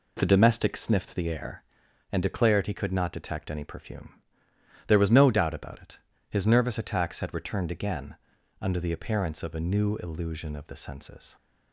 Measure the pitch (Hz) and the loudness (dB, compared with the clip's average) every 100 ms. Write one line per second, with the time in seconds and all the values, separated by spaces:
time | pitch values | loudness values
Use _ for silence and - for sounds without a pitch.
0 | _ - 85 95 113 - - - - 101 | _ -4 4 6 6 4 -2 -2 0 0
1 | - - 82 80 64 - _ _ _ _ | 0 -4 -4 -4 -8 -12 _ _ _ _
2 | _ 95 87 - 117 104 95 101 95 92 | _ -2 -2 2 4 4 0 -4 -2 -2
3 | 87 80 - 78 - 76 73 - - - | -2 -4 -6 -8 -6 -8 -8 -12 -12 -14
4 | - _ _ _ _ _ _ - - 104 | -14 _ _ _ _ _ _ -20 2 4
5 | 101 120 139 104 82 80 - 50 - - | 8 8 6 4 0 -2 -10 -14 -18 -20
6 | _ _ _ 104 95 120 120 113 - 98 | _ _ _ 0 4 4 4 -4 -4 -2
7 | 87 - 92 85 - 104 85 85 104 82 | -2 -4 -6 -6 -4 -4 -2 -4 -4 -4
8 | 69 - _ _ _ _ 101 87 85 82 | -8 -16 _ _ _ _ -2 -2 -2 -4
9 | - 107 87 76 82 80 85 104 104 107 | -2 -2 -2 -4 -6 -4 0 0 0 -2
10 | 90 80 82 80 78 73 - - - 69 | -6 -4 -4 -4 -6 -8 -10 -10 -8 -10
11 | - - - - _ _ _ | -12 -14 -16 -16 _ _ _